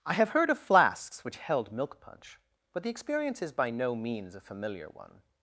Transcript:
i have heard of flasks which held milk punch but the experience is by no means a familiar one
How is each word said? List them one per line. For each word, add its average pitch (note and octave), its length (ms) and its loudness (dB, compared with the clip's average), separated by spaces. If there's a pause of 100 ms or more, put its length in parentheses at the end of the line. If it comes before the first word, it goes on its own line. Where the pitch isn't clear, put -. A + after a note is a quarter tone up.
i D#3 100 -2
have G#3+ 160 4
heard D#4+ 220 2
of C#4 80 2
flasks - 680 4
which - 140 -8
held A#2 340 -2
milk B2+ 260 -6
punch - 400 -20 (340)
but F3+ 120 -6
the A#3 40 -2
experience C#4+ 540 -4
is D#3+ 80 -6
by B2+ 180 0
no A#2+ 280 -2
means A2 400 -6
a F#2+ 40 -14
familiar G2+ 460 -8
one G1+ 360 -20 (200)